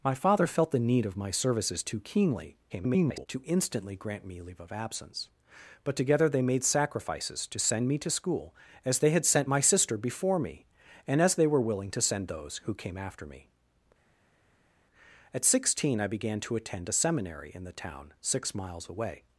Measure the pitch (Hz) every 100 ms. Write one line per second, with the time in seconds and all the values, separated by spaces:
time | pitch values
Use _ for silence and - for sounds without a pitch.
0 | 135 131 190 202 170 - 160 131 117 123
1 | 104 92 98 98 131 113 - 87 - 110
2 | - 208 190 101 76 _ _ 95 104 185
3 | 156 - - 127 143 180 - 120 98 98
4 | 110 104 95 90 87 90 85 104 113 -
5 | 71 - - _ _ - - - - 135
6 | 131 147 156 135 123 127 - 147 147 110
7 | - 76 - - - - - 110 123 147
8 | 175 - 185 147 78 - - - 131 127
9 | 151 165 160 151 135 139 135 190 - 110
10 | 120 - 190 185 101 65 _ _ - -
11 | - 139 180 175 156 147 113 98 98 120
12 | - 101 90 82 73 - - 104 101 90
13 | 95 - 76 67 _ _ _ _ _ _
14 | _ _ _ _ _ _ _ _ _ _
15 | - - _ - - 262 262 - 151 110
16 | 101 107 113 107 - 113 - 98 90 -
17 | 160 160 92 76 73 92 90 - 90 69
18 | 76 _ - 131 - - 92 85 - 90
19 | 110 73 _